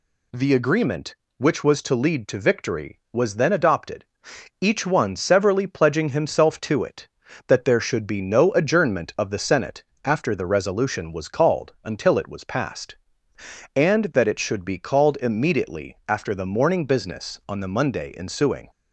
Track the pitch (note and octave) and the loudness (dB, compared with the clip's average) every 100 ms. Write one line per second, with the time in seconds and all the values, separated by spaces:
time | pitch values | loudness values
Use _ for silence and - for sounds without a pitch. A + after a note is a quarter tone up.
0 | _ _ _ B2 C#3 C3 A#2+ G#3+ F3+ E2+ | _ _ _ -4 2 2 2 0 0 -4
1 | - - _ _ C3+ - D3 C#3+ - B2 | -10 -20 _ _ 0 2 0 0 0 0
2 | D3 D3+ G#2 G#2 B2 G3+ - D#2+ C#2+ - | 0 -2 -6 -2 0 0 -4 -6 -8 -16
3 | _ A#2 A#2+ G2+ C#3 D#3 D#3+ C#3 - - | _ -4 -2 0 0 2 2 2 -4 -16
4 | _ _ - - - _ F#3+ A3 F3+ F3+ | _ _ -20 -20 -20 _ -2 0 0 2
5 | G#2 F#2 - F#3 G#3 G3 G3 - D#3 D3+ | 0 -2 2 4 4 0 -4 2 2 4
6 | D#3 C#3 D#3 - D#3 - - C#3+ E2+ - | -2 -2 -2 2 2 0 -2 -2 -2 -10
7 | - _ _ - - B2+ - A#2+ - A#2 | -20 _ _ -20 2 2 4 0 0 -4
8 | G#2 G2+ F#2+ A2 F3 - C#3+ E3 D3 F#2+ | -2 -4 2 4 4 4 2 2 2 -2
9 | E2 - G2+ G2+ - C#3+ F2 - _ _ | -6 -6 -4 -4 0 0 0 -12 _ _
10 | - D3+ - G2 F#2 G2+ F#2+ F#2+ C3+ - | -4 -2 -2 -4 0 0 0 -4 -4 -4
11 | E2 D#2+ - - D#3+ E2+ - _ - G#2+ | -8 -10 -10 2 2 2 -6 _ -10 0
12 | F#3 B2 - D2 - C3 A2 - - - | 2 2 -2 -14 -8 -6 -6 -10 -16 -20
13 | _ _ _ - - - - C3+ E3 G#3+ | _ _ _ -20 -20 -20 -4 2 4 2
14 | G3+ C3+ G#2+ - - A2 F2+ F#2 - C#3 | 2 2 2 0 -4 -4 -4 -8 0 4
15 | D3+ C#3+ B2 G#2+ D#3 C#3 - D#2+ C2+ - | 4 2 -2 0 0 0 -2 -8 -12 -14
16 | - G#2+ - F#2+ F#2+ G#2 D3 F#3 C3+ C3 | -4 -4 -2 -6 -2 0 2 0 0 0
17 | F#2 - - - - G2+ F#2+ G2+ C#3+ G2+ | -2 -12 -14 -14 -10 -8 -4 0 0 -2
18 | D2 - F#2 - C#3+ C2 - _ _ | -8 -10 -12 -2 -2 -2 -10 _ _